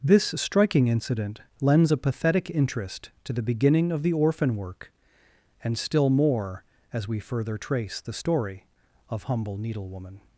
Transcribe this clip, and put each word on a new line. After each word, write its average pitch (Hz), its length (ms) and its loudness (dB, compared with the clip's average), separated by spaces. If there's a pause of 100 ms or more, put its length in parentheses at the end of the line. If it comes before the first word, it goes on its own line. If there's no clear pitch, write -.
This 190 320 4
striking 180 520 2
incident 110 540 -2 (200)
lends 151 320 6
a 151 60 4
pathetic 165 520 0
interest 127 640 -4 (140)
to - 80 -6
the 113 100 -2
beginning 143 480 2
of 156 100 -2
the 170 120 0
orphan 151 420 2
work, 95 380 -10 (680)
and 117 160 -2
still 143 320 0
more 127 540 0 (300)
as 110 160 -4
we 110 100 -4
further 110 380 -6
trace 117 420 -4
the - 140 -10
story 107 500 -4 (460)
of 110 140 -6
humble 110 340 -4
needlewoman. 98 640 -8 (160)